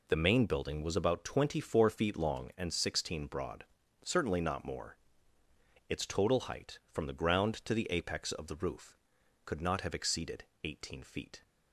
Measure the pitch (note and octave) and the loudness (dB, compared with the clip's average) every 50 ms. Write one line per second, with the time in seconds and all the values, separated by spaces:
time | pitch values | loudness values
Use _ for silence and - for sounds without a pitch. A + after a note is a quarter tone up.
0 | _ _ - D#2+ E2 F2+ A2+ B2+ A#2+ F2 D#2 C#2+ C#2 C#2+ D2 D2+ D2+ E2 E2 F#2 | _ _ 0 4 4 4 6 6 4 4 2 -2 -2 -4 -6 -4 -4 -2 -2 2
1 | E2 F2 F2 - _ - - C3+ C#3+ D3 - D#3 - - - A2+ A2+ G#2+ - - | 2 2 0 0 _ -2 2 2 2 2 0 -6 -6 4 6 8 8 6 6 2
2 | A2+ G#2 G2+ - D#2+ D2+ C#2 B1+ B1+ - - - F2+ E2+ - - - G2 - - | 0 0 2 0 0 0 0 -2 -6 -10 -8 -6 -4 -4 -2 0 -2 0 0 -2
3 | - - E2+ D#2 D2 C#2 - C2+ C2 B1 G#1+ - - _ _ _ _ _ _ _ | -2 -2 -4 -6 -6 -6 -6 -6 -6 -6 -8 -12 -16 _ _ _ _ _ _ _
4 | - - - F3+ D#3 A2+ F2+ F2 E2+ D#2+ C#2 C2 - - C2 B1 G#1+ - - _ | -10 0 0 0 2 2 2 2 2 0 -2 -2 -6 -8 -8 -8 -10 -12 -16 _
5 | _ _ _ _ _ _ _ _ _ _ _ _ _ _ _ - _ _ - - | _ _ _ _ _ _ _ _ _ _ _ _ _ _ _ -20 _ _ -4 -4
6 | - - - - G2 A2+ C3 B2 - - B1+ A#1 - - - - _ _ _ - | -4 -2 2 2 4 4 4 2 2 -2 -8 -8 -10 -16 -20 -20 _ _ _ -4
7 | D#2+ C2+ C2+ - E2 E2+ F2 F#2 G2+ A2+ G#2+ - - - A2+ A2+ A2 - F2 E2+ | -4 -4 -2 0 4 4 6 6 4 2 0 -4 -4 -2 0 0 0 0 -2 -2
8 | - - E2 D2+ - - - - D#2+ D#2 D#2 D2+ F2+ F2 - - - - - _ | -2 -2 -8 -6 -6 -6 -8 -8 -8 -8 -6 -2 -2 -2 -2 -4 -14 -20 -20 _
9 | _ _ _ _ _ _ _ _ _ - F2 D2 E2 F2+ F#2 G2 - F2 D#2+ D#2+ | _ _ _ _ _ _ _ _ _ -8 -6 -2 0 0 0 0 -2 -4 -6 -2
10 | - - - - E2+ D2+ C2 - - _ _ _ - D#2+ C#2 _ - - - - | -2 -2 -2 -2 -2 -6 -8 -10 -12 _ _ _ -8 -8 -8 _ -12 -12 -12 -12
11 | - - - - - - - - _ _ _ _ _ _ | -12 -8 -8 -8 -8 -8 -16 -20 _ _ _ _ _ _